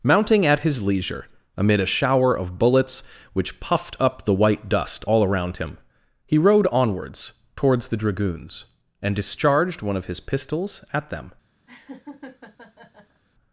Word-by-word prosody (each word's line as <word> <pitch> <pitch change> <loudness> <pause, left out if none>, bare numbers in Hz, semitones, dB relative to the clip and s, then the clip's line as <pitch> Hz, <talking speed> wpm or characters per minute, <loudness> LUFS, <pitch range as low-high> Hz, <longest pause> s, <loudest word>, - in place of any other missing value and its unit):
Mounting 210 -3 +4
at 145 0 +4
his 145 -6 0
leisure, 100 -2 -3 0.3
amid 105 +1 +3
a 95 - +1
shower 130 +6 +3
of 90 -1 -7
bullets 130 +3 +3 0.3
which - - -4
puffed - - -2
up - - 0
the 100 - +3
white 105 +2 +2
dust - - -1
all 110 0 +3
around 90 -2 -2
him, - - -9 0.5
he 155 - +2
rode 200 +3 +6
onwards 120 - -1 0.2
towards 130 -4 +1
the 115 - -3
dragoons 105 -5 -4 0.4
and 100 0 -2
discharged 145 - +1
one 100 -2 -3
of 95 -1 -5
his 90 +1 -4
pistols 150 - -5
at - - -4
them. - - -11
110 Hz, 140 wpm, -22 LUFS, 100-145 Hz, 0.5 s, rode